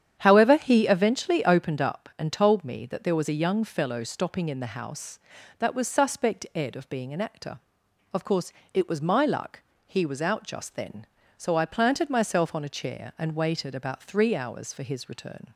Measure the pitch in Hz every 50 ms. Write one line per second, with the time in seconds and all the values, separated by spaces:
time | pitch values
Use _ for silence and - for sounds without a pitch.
0 | _ _ _ _ - 196 196 214 226 226 285 311 - - 247 220 214 - 196 170
1 | 202 214 254 - - - 349 320 - - 180 175 - 180 156 139 143 123 - -
2 | _ - _ - 156 156 - - 208 208 214 202 - 127 - - - - - -
3 | - 180 170 160 151 - 151 151 160 175 196 220 220 - - - 151 127 120 120
4 | 117 - - - 190 165 - 185 170 156 139 131 123 113 101 120 117 113 143 -
5 | - - - _ _ _ - - - - - _ 226 233 - 247 247 - - -
6 | 277 254 - - - 226 185 - - - _ 170 147 117 - 127 127 _ 139 131
7 | 127 131 143 170 214 - _ _ - - - - _ _ _ _ _ _ _ _
8 | _ _ - 185 - - 208 180 165 - _ - _ _ - 196 180 - 170 147
9 | 147 170 190 247 302 269 160 - - - - - _ _ _ _ _ _ - 196
10 | 170 143 139 131 156 175 214 - - - - 107 - - _ - 107 - - 104
11 | 107 _ _ _ _ _ _ _ - - 170 160 160 - - - 226 240 277 -
12 | 339 - 262 233 214 - - 180 165 - - 160 147 139 - - - 131 120 117
13 | 107 120 _ - 165 160 156 156 160 160 165 - - 139 131 135 - 135 135 _
14 | - - - 202 220 233 214 147 127 120 - - 113 - - - 131 110 139 120
15 | - - - - - - - - - - -